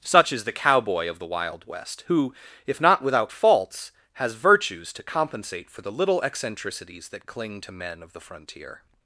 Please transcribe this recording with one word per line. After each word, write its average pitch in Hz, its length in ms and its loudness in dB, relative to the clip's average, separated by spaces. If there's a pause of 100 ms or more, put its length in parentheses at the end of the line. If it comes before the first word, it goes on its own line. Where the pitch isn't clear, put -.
Such - 320 6
is 110 120 -6
the 113 60 -2
cowboy 107 560 2
of 85 120 -6
the 87 80 -10
wild 85 400 -4
West, - 400 -12
who, 143 260 2 (320)
if 135 160 -4
not 175 220 6
without 131 280 2
faults, - 600 2 (220)
has 120 200 -4
virtues 113 600 2
to - 100 -14
compensate - 680 -6
for - 120 -16
the 101 100 -8
little 180 320 0
eccentricities 98 840 -8
that - 180 -16
cling 107 340 -10
to 98 100 -16
men 87 320 -12
of 80 100 -20
the 85 60 -14
frontier. 76 640 -16 (240)